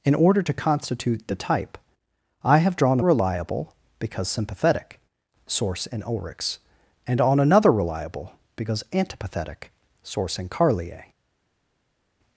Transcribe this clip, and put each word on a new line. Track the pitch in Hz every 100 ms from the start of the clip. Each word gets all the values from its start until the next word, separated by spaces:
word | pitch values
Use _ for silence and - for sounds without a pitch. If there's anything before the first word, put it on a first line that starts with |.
In | 143
order | 143 170 196
to | 180
constitute | - 160 147 - 120 123 113 -
the |
type, | 98 - 143 - - _ _ _ _ _ _
I | 123 151
have | 180
drawn | 175 131 131
reliable, | 180 139 92 92 87 117 156 _ _ _
because | 113 - 98
sympathetic, | - 110 - 165 - - - _ _ _ _ -
source | - 104 90
in | - 113
Ulrichs, | 117 110 85 - - - _ _ _ _ -
and | 127
on | 127 139
another | 143 196 214
reliable, | 110 85 80 80 - - _ _ -
because | 110 107 -
antipathetic, | 185 185 - 104 - 80 - - _ _ _
source | - - 92 -
in | 90
Carlier. | - 170 98 85 80 - _ _ _ _ _ _ _ _ _ _ _ _